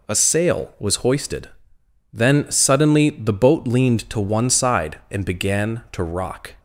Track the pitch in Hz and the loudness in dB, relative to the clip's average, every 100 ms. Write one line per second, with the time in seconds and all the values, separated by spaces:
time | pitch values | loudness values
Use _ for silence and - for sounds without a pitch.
0 | - 107 - 156 175 90 67 _ 104 - | -4 0 2 2 0 0 -6 _ -4 0
1 | 120 143 - 69 - - _ _ _ _ | 0 0 -4 -10 -10 -20 _ _ _ _
2 | _ 107 120 147 147 - - 135 151 151 | _ 0 2 4 0 -2 2 4 4 4
3 | 151 143 110 101 127 160 127 123 131 113 | 2 0 -4 4 4 4 0 0 2 0
4 | - 113 98 107 127 - 127 110 78 - | -2 -6 -2 0 0 0 0 0 -2 -10
5 | - 98 95 87 98 101 107 117 - - | -10 -6 -4 -4 -2 -2 -2 -6 -10 -6
6 | 85 85 87 - - - | -6 -4 -6 -10 -18 -20